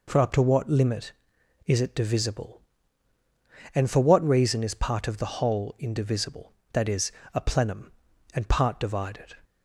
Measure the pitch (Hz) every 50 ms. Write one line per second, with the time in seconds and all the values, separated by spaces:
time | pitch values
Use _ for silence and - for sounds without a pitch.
0 | _ - - 143 127 - - 139 127 127 131 131 - - 135 135 131 123 117 -
1 | - - - _ _ _ _ _ _ _ _ _ _ - 139 117 123 - _ -
2 | 113 104 117 110 110 113 104 - - - - - _ _ _ _ _ _ _ _
3 | _ _ _ _ _ _ _ _ _ _ - - - - _ 143 131 127 - 139
4 | 127 147 185 180 165 151 135 127 127 113 - 113 113 104 - - - - 120 104
5 | - - 107 104 117 107 - - 127 120 110 104 101 - - _ - 117 110 113
6 | 104 101 113 101 - - - - - - _ _ _ _ - 120 110 107 101 95
7 | - - - - - - - 135 - - - 143 123 107 95 - - - _ _
8 | _ _ _ _ _ _ - 135 104 - - - 135 120 - - - 104 107 98
9 | 98 95 101 - - - - - _ _ _ _